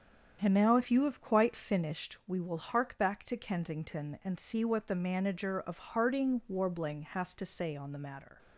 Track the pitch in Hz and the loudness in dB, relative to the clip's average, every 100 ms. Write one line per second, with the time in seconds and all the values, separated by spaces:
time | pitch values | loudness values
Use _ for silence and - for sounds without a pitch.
0 | _ - - - 202 196 214 240 247 247 | _ -20 -20 0 4 6 8 6 6 4
1 | 285 - - 214 240 - - 190 160 160 | 2 -2 2 4 4 0 -2 0 0 -6
2 | - - - 185 175 165 - 233 254 - | -10 -12 -4 -4 -2 -6 0 0 0 0
3 | 196 202 - 233 - 180 170 156 160 160 | 0 0 -6 -8 -2 -4 -2 -4 -4 -6
4 | 147 - 196 175 - 226 226 220 - 180 | -6 -6 -6 -6 -4 -2 0 0 0 -2
5 | 180 185 196 175 190 190 - 170 - 226 | 0 0 0 -2 -4 -4 -6 -10 -4 0
6 | 240 269 269 247 - 190 185 170 156 147 | 2 2 0 0 -2 -2 -2 -2 -4 -4
7 | 151 190 180 - 185 - 170 143 143 143 | -6 -6 -6 -8 -10 -6 -6 -6 -8 -8
8 | 143 135 - - - | -10 -12 -16 -20 -20